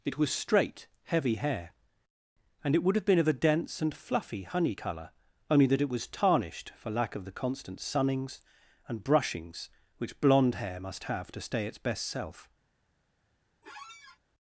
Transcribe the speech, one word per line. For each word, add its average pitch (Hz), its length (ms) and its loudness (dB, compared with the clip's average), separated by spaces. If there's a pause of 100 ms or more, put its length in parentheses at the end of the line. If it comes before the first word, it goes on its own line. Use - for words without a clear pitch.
It 139 140 -4
was 147 160 0
straight, - 540 0 (160)
heavy 139 320 0
hair, 104 380 -4 (880)
and 139 100 2
it 170 100 2
would 185 120 2
have 202 100 0
been 185 140 6
of 151 80 4
a 156 60 2
dense 156 500 2
and 156 100 0
fluffy - 480 -4
honey 160 320 0
color, 82 380 -8 (400)
only 143 160 8
that 131 160 2
it 139 80 0
was 123 180 -4
tarnished 135 720 0
for - 120 -8
lack 113 260 -2
of 95 100 -8
the 95 60 -10
constant 127 480 -6
sunnings 135 600 -2 (480)
and 110 160 -6
brushings 101 640 0 (300)
which - 240 -8
blonde 135 320 6
hair 95 260 -6
must 95 240 -10
have 95 280 -6
to 113 100 -10
stay 110 240 -4
its - 120 -10
best - 280 -6
self. - 440 -10 (2000)